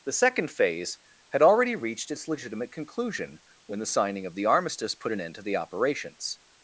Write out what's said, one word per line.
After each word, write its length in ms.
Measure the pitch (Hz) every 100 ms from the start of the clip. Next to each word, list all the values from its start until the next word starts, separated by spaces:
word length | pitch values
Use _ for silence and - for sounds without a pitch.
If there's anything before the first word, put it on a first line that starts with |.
"The 80 | -
second 380 | - 254 254 170
phase 480 | - 98 85 87 - _ _ _
had 120 | 135
already 340 | 156 226 247 214
reached 340 | 113 113 -
its 180 | 151 -
legitimate 440 | 147 123 107 120
conclusion 680 | - 147 - 240 170 76 73 _ _ -
when 140 | 104
the 60 | 107
signing 400 | 131 101 98 92
of 100 | 90
the 100 | 104
armistice 500 | 147 175 - 107 -
put 160 | 120
an 80 | 104
end 160 | 82 92
to 60 |
the 140 | 101 95
operations. 840 | 80 90 131 139 - - - - _ _